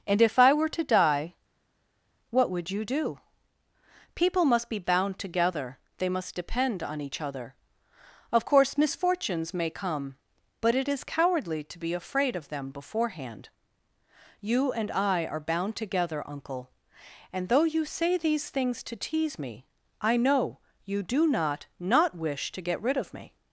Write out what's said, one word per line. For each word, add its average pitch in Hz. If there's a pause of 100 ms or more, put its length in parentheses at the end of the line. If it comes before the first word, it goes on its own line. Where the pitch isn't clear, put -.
"And 208
if 220
I 254
were 302
to 330
die, 165 (960)
what 247
would 175
you 208
do? 240 (920)
People 359
must 240
be 214
bound 185
together. 170 (180)
They 185
must 185
depend 214
on 151
each 143
other. 135 (760)
Of 233
course, 269
misfortunes 294
may 170
come; 147 (420)
but 233
it 262
is 277
cowardly 247
to -
be 165
afraid 262
of 160
them 135
beforehand. 143 (920)
You 247
and 208
I 185
are 151
bound 170
together, 175
uncle; 139 (600)
and 185
though 285
you 311
say 349
these 302
things 254
to -
tease 311
me, 127 (340)
I 233
know 240 (280)
you 196
do 285
not 160 (120)
not 233
wish 160
to 190
get 170
rid 262
of 220
me." - (160)